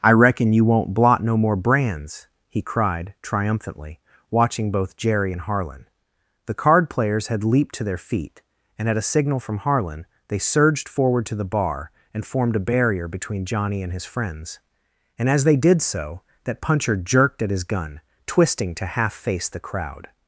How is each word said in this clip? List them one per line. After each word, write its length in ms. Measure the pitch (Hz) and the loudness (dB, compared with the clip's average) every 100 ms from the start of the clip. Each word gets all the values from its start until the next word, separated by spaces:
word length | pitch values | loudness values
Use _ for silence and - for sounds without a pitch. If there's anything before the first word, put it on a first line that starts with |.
"I 80 | 110 | 8
reckon 420 | 113 120 - 113 | 8 6 4 2
you 120 | 110 | 4
won't 300 | 110 113 87 | 6 4 2
blot 280 | 98 120 120 | 2 4 4
no 140 | 113 113 | 2 0
more 180 | 110 | 0
brands!" 680 | 101 104 135 127 80 73 - _ _ _ | 0 2 2 0 -6 -10 -18 _ _ _
he 140 | 107 | -8
cried, 500 | - 117 104 85 90 - | -4 -2 -2 -2 -8 -14
triumphantly, 800 | - 104 104 110 - - 76 80 _ _ _ | -6 -2 -2 -2 -6 -12 -16 -16 _ _ _
watching 400 | 113 117 - 107 | 0 2 0 -2
both 260 | 98 92 _ | -2 -4 _
Jerry 340 | 113 104 98 | -2 0 -2
and 120 | 90 | -4
Harlan. 460 | 80 101 80 65 - _ _ _ _ _ | -4 -4 -4 -10 -20 _ _ _ _ _
The 80 | - | -10
card 360 | 110 151 170 165 | 0 4 4 4
players 380 | - 107 107 - | 0 0 0 -2
had 160 | 110 | -2
leaped 320 | 110 131 147 | 2 2 0
to 80 | - | -4
their 140 | 104 90 | -4 -4
feet 440 | - 101 73 - _ _ _ - | -4 -6 -6 -14 _ _ _ -4
and 100 | 110 | 0
at 100 | 110 | 0
a 100 | - | 0
signal 340 | 156 143 135 | 0 0 -2
from 180 | - 104 | -4 -4
Harlan 460 | 143 139 87 76 - _ _ | 0 0 0 -8 -14 _ _
they 100 | 101 | -4
surged 480 | - 151 151 147 - | 0 4 4 2 -4
forward 380 | - 131 123 | 0 2 2
to 100 | 113 | -2
the 100 | 104 | -6
bar 460 | 95 107 90 69 76 _ _ | -2 -2 -2 -4 -10 _ _
and 120 | 110 | -10
formed 300 | 110 135 120 | -4 -2 0
a 100 | 107 | 0
barrier 440 | 92 123 120 95 85 | 0 2 2 0 -4
between 360 | 92 - 101 | -8 -6 -6
Johnny 380 | 92 110 101 101 | -4 -4 -2 -4
and 80 | 92 | -6
his 140 | 90 | -8
friends; 560 | - 123 104 78 80 - _ _ _ _ _ - | -8 -6 -6 -8 -14 -16 _ _ _ _ _ -4
and 120 | 123 | 0
as 140 | 143 | 2
they 140 | 147 143 | 4 4
did 240 | 160 175 | 4 2
so 400 | - 95 76 87 _ _ | 0 -6 -8 -10 _ _
that 160 | - 117 | -8 -6
puncher 340 | - 151 - | 0 0 0
jerked 480 | 101 87 127 135 - | -2 2 4 4 0
at 80 | 104 | -2
his 140 | 98 | -2
gun, 340 | 87 98 78 73 _ _ | -2 -4 -6 -12 _ _
twisting 480 | - - 165 - 95 | -2 2 2 0 -6
to 100 | 82 | -4
half 280 | 92 - 110 | -6 -2 -2
face 360 | - - 90 - | -2 -4 -4 -4
the 100 | - | -10
crowd. 500 | - 98 76 69 - _ | -8 -8 -8 -10 -18 _